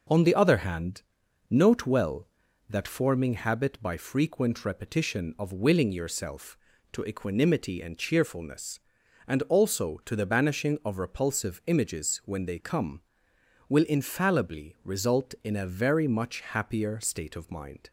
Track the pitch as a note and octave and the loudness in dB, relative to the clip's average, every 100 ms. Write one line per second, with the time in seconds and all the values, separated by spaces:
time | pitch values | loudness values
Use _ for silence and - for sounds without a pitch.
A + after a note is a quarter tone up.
0 | - D#3+ D#3+ - F#3+ A2 F#2 E2 F2 - | 4 4 6 6 6 6 2 -4 -6 -8
1 | _ _ _ _ _ B2 G3 A#3 B2+ C3 | _ _ _ _ _ 6 6 6 2 2
2 | E2+ C2+ - _ _ _ - G#2 - - | 0 -4 -12 _ _ _ -6 -4 -4 0
3 | C3 C3 C3 A2+ A2+ A2+ C3+ - F#2+ E2+ | 2 2 2 0 0 0 -2 -2 -6 -6
4 | - C3 D#3 - A#2+ A#2 G#2 F#2 G2 D#3+ | -2 0 0 2 0 0 -4 -6 -4 -2
5 | D#3+ G#2 E2+ - G2+ F#2 A#2+ F3 A#2 F2 | -2 -4 -6 -6 -8 0 4 4 4 0
6 | E2+ - E2 C#2+ - - _ _ _ - | -6 -6 -8 -10 -16 -20 _ _ _ -8
7 | - - G2+ G2 E3 C#3+ - F2+ E2+ E2+ | -8 -6 -4 2 2 2 -2 -8 -10 -8
8 | - E3 D3+ F2 D#2+ C2 - - _ _ | -2 0 0 -4 -12 -12 -14 -14 _ _
9 | _ _ - C3 - F#3 G#3+ - E2+ D2+ | _ _ -4 -2 2 4 4 2 -2 -4
10 | - G#2+ G2 A#2 D3 C#3 D3 D3+ G#2+ F#2 | -4 -2 2 2 2 0 -2 -2 -4 -4
11 | F2+ - C#3 - G2+ F2+ - E3+ A2+ D#2+ | -8 -2 -2 0 -4 -6 0 2 0 -2
12 | D2+ - - G2 F2+ F2 - E3 F2 C#2+ | -4 -4 -4 -4 -4 -6 -4 -2 -2 -6
13 | _ _ _ _ _ _ _ D3 D#3 C#3+ | _ _ _ _ _ _ _ 2 4 0
14 | B2+ - F#3 E3+ F2 D#2+ D#2 _ F#2 F#2+ | 0 0 2 2 0 -8 -12 _ -8 -2
15 | A#2 B2+ C3+ - A2 G#2 F#2+ F#2 B2+ D#3+ | 2 2 0 -10 -4 -4 -4 -2 0 2
16 | D#3 A2 A#2 - - A2 G#2 A2+ G#2+ A2 | 2 0 -2 -8 -6 -4 -2 -2 -2 -4
17 | - - D#2+ F2 E2 E2 C#2+ D2 - | -6 -6 -8 -10 -10 -10 -10 -14 -20